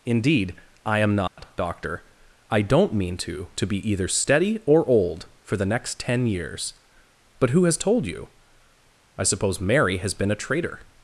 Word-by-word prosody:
"Indeed, 115 Hz, -, +1 dB, 0.3 s
I 110 Hz, -1 st, +1 dB
am 105 Hz, -1 st, +3 dB
not, 95 Hz, -3 st, -4 dB
doctor; -, -, -6 dB, 0.4 s
I 105 Hz, -2 st, +2 dB
don't 185 Hz, -, +4 dB
mean 90 Hz, -3 st, -3 dB
to -, -, -7 dB
to -, -, -2 dB
be 100 Hz, 0 st, -4 dB
either 95 Hz, -3 st, -1 dB
steady 180 Hz, -, +3 dB
or 155 Hz, +1 st, +5 dB
old 125 Hz, -, +2 dB, 0.2 s
for 110 Hz, -, -4 dB
the 100 Hz, -, -1 dB
next 115 Hz, +6 st, -3 dB
ten 125 Hz, 0 st, 0 dB
years. 95 Hz, -6 st, -5 dB, 0.6 s
But 130 Hz, -, +3 dB
who 180 Hz, +6 st, +5 dB
has 165 Hz, -2 st, +4 dB
told 215 Hz, +7 st, +1 dB
you? -, -, -9 dB, 0.9 s
I -, -, -2 dB
suppose 95 Hz, -2 st, +1 dB
Mary 95 Hz, -2 st, +3 dB
has 95 Hz, 0 st, -3 dB
been 100 Hz, +1 st, -2 dB
a 105 Hz, -, 0 dB
traitor." -, -, -4 dB
110 Hz, 175 wpm, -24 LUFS, 100-140 Hz, 0.9 s, or